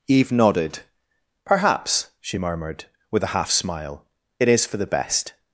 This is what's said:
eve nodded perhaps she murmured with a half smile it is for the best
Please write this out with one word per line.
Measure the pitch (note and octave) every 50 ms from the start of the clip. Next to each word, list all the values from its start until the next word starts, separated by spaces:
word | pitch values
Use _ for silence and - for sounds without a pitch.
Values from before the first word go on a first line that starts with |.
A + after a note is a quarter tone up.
| _
eve | - C#3 C3+ C3 -
nodded | B2+ A#2+ A2+ G#2 F2+ F2+ D#2+ D#2 - - - _ _ _ _ _ _ _ _ _ _ _ _
perhaps | - G3 F3+ G3 G3 - - - - - - - _ _ _
she | - - -
murmured | F#2+ F2+ F2 E2+ E2 D#2+ D#2+ D#2 - - _ _ _ _ _
with | - G#2+ F#2+
a |
half | F2+ - F#2+ D#2+ -
smile | - - - F#2 E2+ D#2 D2+ D2 D2 D2 _ _ _ _ _ _ _ _
it | B2+
is | A#2 A#2+ A2+ -
for | - -
the | G2+ G2
best | - - C#2 - - - - - - _ _ _ _